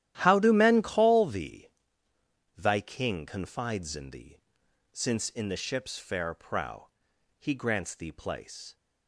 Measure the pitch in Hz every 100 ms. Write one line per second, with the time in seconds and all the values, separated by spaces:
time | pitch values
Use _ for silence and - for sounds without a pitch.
0 | _ - 175 202 220 214 226 233 - -
1 | 226 233 190 101 69 55 - _ _ _
2 | _ _ _ _ _ - 101 104 - -
3 | 127 90 73 101 87 - 120 107 82 76
4 | 69 64 64 _ _ _ _ _ _ -
5 | 131 113 - - 104 90 - 131 - -
6 | - 95 85 82 - 101 67 53 - _
7 | _ _ _ _ - 131 120 104 85 -
8 | 82 - 95 67 50 - - _ _ _